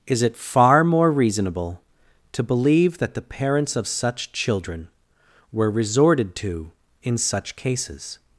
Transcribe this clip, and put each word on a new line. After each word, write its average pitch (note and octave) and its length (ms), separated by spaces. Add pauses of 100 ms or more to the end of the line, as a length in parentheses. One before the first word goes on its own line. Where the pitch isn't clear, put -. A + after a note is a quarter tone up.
Is B2 140
it A#2 160
far C3 480
more E3 280
reasonable F#2+ 680 (500)
to B2+ 120
believe D3 560
that - 140
the - 80
parents C#3 540
of A2+ 120
such - 440
children F2 580 (600)
were A2 180
resorted A2+ 680
to E2 360 (300)
in A#2+ 160
such - 380
cases? - 640 (180)